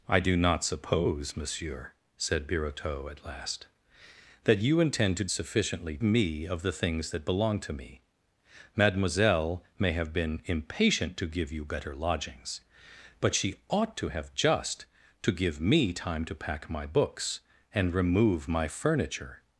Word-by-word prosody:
"I 90 - +6
do 90 0 +3
not 85 -2 +4
suppose, 70 -2 0
monsieur," - - -6 0.2
said 75 - 0
Birotteau 75 -3 -4
at 75 0 -14
last, - - -7 0.8
"that 115 -2 +7
you 140 +11 +4
intend 115 - +3
to 90 -3 -1
sufficiently 80 -2 -1
me 100 -8 +3
of 90 -2 -5
the 95 -2 0
things 80 -4 -2
that 85 -4 -5
belong 105 +3 +1
to - - -7
me. 65 -2 -13 0.7
Mademoiselle 95 -3 +4 0.2
may 90 -4 +3
have 80 -1 -3
been 80 -2 -2
impatient 90 - +2
to 95 - -2
give 80 -1 -4
you 75 -2 -6
better 75 -1 -6
lodgings, 80 +3 -4 0.6
but - - +3
she 100 - +1
ought 220 +3 +1
to - - -2
have 75 -3 -7
just 70 - +1 0.4
to - - +3
give 85 -4 -2
me 110 - +5
time 80 -2 -4
to - - -8
pack - - -7
my 75 -2 -5
books 75 - 0 0.3
and 90 -3 +2
remove 90 -3 +4
my 80 -2 0
furniture." - - -2
85 Hz, 155 wpm, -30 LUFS, 80-100 Hz, 0.8 s, that